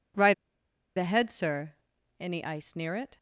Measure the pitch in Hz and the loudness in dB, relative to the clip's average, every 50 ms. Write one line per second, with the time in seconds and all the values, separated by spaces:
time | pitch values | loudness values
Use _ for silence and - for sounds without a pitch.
0 | _ _ _ 202 202 202 196 _ _ _ _ _ _ _ _ _ _ _ _ 190 | _ _ _ 4 6 6 6 _ _ _ _ _ _ _ _ _ _ _ _ -2
1 | 185 175 202 233 240 226 - - 180 160 147 143 151 156 - _ _ _ _ _ | 0 2 2 2 2 2 -2 -2 -2 -2 -2 -4 -6 -10 -14 _ _ _ _ _
2 | _ _ _ _ 175 180 175 165 - 156 156 151 - - - 170 165 160 180 220 | _ _ _ _ -8 -6 -6 -6 -6 -6 -8 -6 -8 -8 -6 -6 -4 -4 -4 -6
3 | 269 - - _ | -8 -10 -14 _